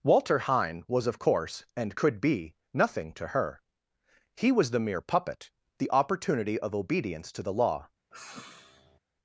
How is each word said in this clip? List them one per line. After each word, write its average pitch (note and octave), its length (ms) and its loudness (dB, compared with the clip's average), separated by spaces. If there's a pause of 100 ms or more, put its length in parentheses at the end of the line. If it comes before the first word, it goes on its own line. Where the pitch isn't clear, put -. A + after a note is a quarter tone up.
Walter E3 360 4
Hine F2+ 480 0
was, A#2+ 180 0
of A2+ 140 -2
course, F2 440 0 (140)
and G#2+ 180 -4
could A#2+ 280 0
be, G#2 340 0 (160)
nothing A2+ 440 -2
to E2+ 120 -8
her. F2+ 320 -2 (760)
He A#3 160 0
was G3 200 4
the A#2 100 0
mere G2+ 220 -2
puppet, - 500 -2 (260)
the C3+ 140 -2
opportunity C3 680 0
of G2+ 160 -4
obedience G2+ 600 -4
to - 80 -8
the F#2+ 120 -4
law. F#2+ 360 0 (1400)